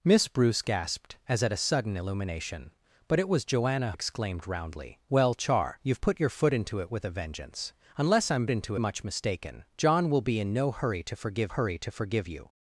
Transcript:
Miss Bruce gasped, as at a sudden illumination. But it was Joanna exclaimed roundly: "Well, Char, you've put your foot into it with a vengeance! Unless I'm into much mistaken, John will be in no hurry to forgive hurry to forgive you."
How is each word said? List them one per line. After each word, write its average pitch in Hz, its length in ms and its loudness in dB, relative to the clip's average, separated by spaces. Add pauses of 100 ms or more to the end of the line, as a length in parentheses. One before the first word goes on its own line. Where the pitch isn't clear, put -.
Miss 208 240 6
Bruce 120 360 4
gasped, - 560 -4 (100)
as 120 160 2
at 107 80 2
a 101 60 -2
sudden 107 400 0
illumination. 87 760 -6 (380)
But 160 100 4
it 190 80 -2
was 175 160 2
Joanna 127 480 0
exclaimed 92 560 -4
roundly: 80 640 -8
"Well, 131 260 4
Char, 101 480 0
you've 131 180 0
put 196 200 2
your 143 80 4
foot 147 240 2
into 110 260 -2
it 87 100 -4
with 113 140 -4
a 95 80 -4
vengeance! 80 600 -8 (240)
Unless 185 340 2
I'm 123 180 2
into 107 280 -2
much 107 280 -2
mistaken, 92 580 -4 (140)
John 165 320 4
will 143 120 4
be 113 200 2
in 101 100 0
no 131 220 0
hurry 98 300 -2
to - 120 -8
forgive 104 380 -2
hurry 98 300 -2
to - 120 -6
forgive 101 380 -2
you." 71 240 -12 (180)